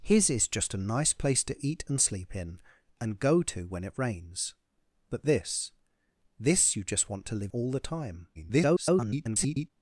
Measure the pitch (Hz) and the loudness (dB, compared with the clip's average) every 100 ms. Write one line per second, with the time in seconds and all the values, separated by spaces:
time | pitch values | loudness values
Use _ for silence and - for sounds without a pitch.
0 | - 214 185 123 - 110 - 98 98 120 | 6 6 6 2 0 0 -2 -2 -2 2
1 | - - 143 131 - - 139 160 - 139 | 0 2 2 2 0 -4 -4 -4 -4 2
2 | - 98 90 98 85 82 - _ _ _ | 2 0 -6 -8 -8 -10 -18 _ _ _
3 | 113 101 135 175 165 - 87 90 95 - | -6 -2 2 2 2 -6 -8 -8 -8 -4
4 | 127 90 85 90 - - _ _ _ _ | -6 -6 -10 -8 -8 -10 _ _ _ _
5 | _ 120 147 139 - - - _ _ _ | _ -4 2 2 0 -6 -6 _ _ _
6 | _ _ _ _ 107 80 - - 95 101 | _ _ _ _ 2 4 4 2 -2 -2
7 | - 98 - 110 98 120 123 131 - 165 | -2 -4 -6 -6 -4 -4 -2 -2 -4 -6
8 | 139 85 85 82 80 131 151 175 - 185 | -8 -10 -14 -16 0 2 4 4 4 2
9 | 113 131 120 110 135 143 151 _ | 2 -2 -2 0 0 -2 -6 _